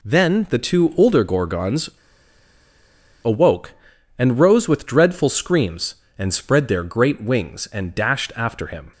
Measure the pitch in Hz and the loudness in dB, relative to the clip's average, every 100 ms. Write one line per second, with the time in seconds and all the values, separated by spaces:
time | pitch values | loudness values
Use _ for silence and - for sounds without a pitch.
0 | 101 151 175 208 208 120 - 180 165 - | 0 2 2 0 0 -2 0 0 2 4
1 | 233 170 92 92 85 87 92 143 - _ | 4 4 2 -2 -2 -4 -4 -4 -6 _
2 | _ _ _ _ _ _ _ _ _ _ | _ _ _ _ _ _ _ _ _ _
3 | _ _ 117 110 165 90 - _ _ _ | _ _ -4 2 2 2 -6 _ _ _
4 | _ - 127 123 180 226 190 147 - 127 | _ -2 0 4 4 4 2 -2 0 2
5 | 180 180 139 - - 175 101 82 - - | 2 2 -2 -2 -2 0 0 -6 -12 -14
6 | _ - 95 - - 139 127 92 87 107 | _ -6 -6 -6 0 0 0 -4 -4 0
7 | 131 - 110 127 78 - - 107 92 85 | 0 0 -2 -2 -4 -12 -12 -8 -8 -4
8 | 110 135 - - 117 - 78 - 67 _ | -4 -4 -8 -6 -8 -6 -12 -12 -16 _